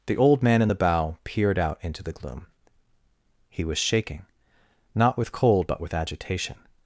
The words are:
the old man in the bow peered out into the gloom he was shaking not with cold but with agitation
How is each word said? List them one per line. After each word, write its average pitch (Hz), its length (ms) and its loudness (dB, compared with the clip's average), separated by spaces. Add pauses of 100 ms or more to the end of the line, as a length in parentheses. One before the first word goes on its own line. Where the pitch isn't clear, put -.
the - 100 0
old 139 240 6
man 117 200 4
in 107 80 2
the 104 60 2
bow 82 500 0
peered 101 340 0
out 80 240 -2
into 80 200 -8
the 80 100 -8
gloom 69 340 -12 (1040)
he - 140 -6
was 78 140 -4
shaking - 480 -2 (680)
not 117 240 2
with 117 140 -4
cold 101 360 2
but - 140 -4
with 82 140 -8
agitation - 600 -6 (300)